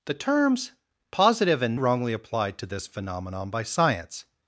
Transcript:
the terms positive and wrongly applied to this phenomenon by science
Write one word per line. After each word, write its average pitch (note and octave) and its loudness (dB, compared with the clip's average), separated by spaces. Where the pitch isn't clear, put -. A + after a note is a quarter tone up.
the D3 -4
terms C#4 2
positive G3 4
and A#2 2
wrongly B2 2
applied G#2 -4
to G2 -10
this G2 -8
phenomenon F#2+ -8
by A2+ -4
science - -2